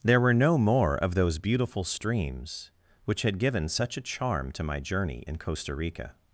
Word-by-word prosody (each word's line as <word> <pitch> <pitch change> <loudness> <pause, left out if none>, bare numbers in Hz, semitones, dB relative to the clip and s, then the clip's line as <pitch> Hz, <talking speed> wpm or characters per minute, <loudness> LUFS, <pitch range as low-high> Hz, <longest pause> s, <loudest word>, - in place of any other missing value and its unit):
There 120 +2 +7
were 125 0 +6
no 145 +8 +6
more 120 +3 +4
of 95 -2 -1
those 90 -4 +2
beautiful 110 +2 -1
streams 80 - -4 0.3
which 105 - -2
had 105 -5 +1
given 115 - 0
such 120 - -1
a - - -6
charm 125 - -3
to - - -7
my 75 -2 -4
journey 80 -3 -4
in 75 +2 -7
Costa 75 -4 -5
Rica. 80 +2 -7
95 Hz, 190 wpm, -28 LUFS, 80-120 Hz, 0.3 s, There